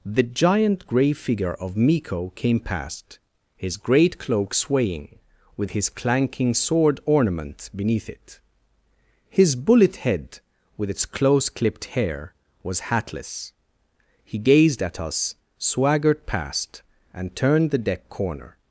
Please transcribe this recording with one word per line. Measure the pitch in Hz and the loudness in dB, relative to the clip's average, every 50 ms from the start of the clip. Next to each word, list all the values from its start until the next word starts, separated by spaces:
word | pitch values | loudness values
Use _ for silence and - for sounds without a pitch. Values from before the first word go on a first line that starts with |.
| _ | _
The | 101 104 127 127 | 0 0 0 0
giant | 120 123 - 160 175 196 214 220 208 202 180 - | 0 0 2 2 4 4 4 2 2 0 -2 -4
gray | - 113 123 139 143 147 | -2 2 2 2 2 0
figure | - - - 120 101 95 90 87 | -2 -2 -4 -2 0 -2 -4 -4
of | - 92 92 95 | -4 -8 -6 0
Miko | 107 117 139 170 160 - - 95 87 90 92 | 2 4 4 4 2 0 -4 -6 -6 -6 -8
came | _ - - 120 117 110 | _ -2 0 0 0 0
past, | - - 101 82 67 - - - _ _ - _ _ _ _ _ _ _ _ | -2 -4 -6 -6 -6 -8 -12 -14 _ _ -20 _ _ _ _ _ _ _ _
his | _ - 92 87 | _ -6 -6 -6
great | - _ - 127 151 165 180 - | -6 _ 2 4 4 4 4 0
cloak | - - - 120 104 101 95 - | -6 -4 -2 0 0 0 -2 -4
swaying, | - - - 139 135 123 98 85 76 73 - - _ _ _ _ _ _ _ _ | -6 -2 0 0 0 0 0 -4 -6 -10 -14 -20 _ _ _ _ _ _ _ _
with | - 101 95 | -6 -6 -4
his | - 104 98 - | -2 -4 -4 -4
clanking | _ - - 120 123 135 135 127 - - 131 123 113 | _ -6 -2 -2 0 0 0 -2 -2 -2 -2 0 0
sword | - - - 160 165 160 151 139 - _ | 0 -2 0 2 2 2 2 0 0 _
ornament | - 151 147 127 101 87 82 76 71 - - - - - | 0 2 2 2 2 0 -4 -6 -10 -12 -16 -16 -14 -8
beneath | 95 101 107 113 107 - - | -4 -2 -2 -2 -2 -4 -8
it. | - _ _ - - _ _ _ _ _ _ _ _ _ _ _ _ _ _ _ _ _ _ _ | -16 _ _ -20 -20 _ _ _ _ _ _ _ _ _ _ _ _ _ _ _ _ _ _ _
His | - - 190 165 131 | 4 4 4 4 4
bullet | 123 131 196 240 240 202 185 - | 0 2 4 6 6 6 4 2
head, | - - 131 101 80 67 - - - _ _ _ _ _ _ _ | -2 -2 -2 -2 -2 -4 -12 -20 -20 _ _ _ _ _ _ _
with | - 104 98 | -6 -4 -4
its | 98 - - | -2 -4 -6
close | - - - 135 135 143 139 135 - | -6 -2 0 2 4 4 4 2 -2
clipped | _ - 117 107 - - - | _ 0 -2 -2 -2 -4 -16
hair, | - - 131 113 87 76 71 78 - _ _ _ _ _ _ _ | -6 -2 -2 -2 -2 -4 -6 -10 -14 _ _ _ _ _ _ _
was | 92 92 - - - | -6 -6 -6 -4 -2
hatless. | 120 113 - - - 69 64 - - - - - _ _ _ _ _ _ _ _ _ _ _ _ _ _ _ | -2 -2 -2 -4 -12 -12 -10 -12 -12 -14 -14 -16 _ _ _ _ _ _ _ _ _ _ _ _ _ _ _
He | _ - 107 | _ -10 -2
gazed | 107 127 139 156 160 160 131 - | 4 6 6 8 6 4 2 0
at | 92 87 - - | -6 -6 -6 -6
us, | 82 80 - - - - - _ _ _ _ _ | -8 -6 -4 -4 -6 -6 -8 _ _ _ _ _
swaggered | - - - 127 131 143 151 151 147 151 151 - _ | -4 -4 0 0 2 2 2 2 2 0 0 0 _
past, | - - 92 76 69 - - - _ - - _ _ _ _ _ _ - | -6 -6 -6 -6 -6 -8 -8 -8 _ -14 -20 _ _ _ _ _ _ -10
and | 90 92 90 - | -8 -8 -8 -4
turned | - 131 135 151 156 165 151 | -2 0 2 2 2 2 0
the | 151 | -2
deck | 127 107 101 92 - _ _ | -2 -2 -2 -4 -4 _ _
corner. | - - 101 90 78 67 64 - _ _ _ _ | -6 -6 -4 -4 -4 -8 -12 -18 _ _ _ _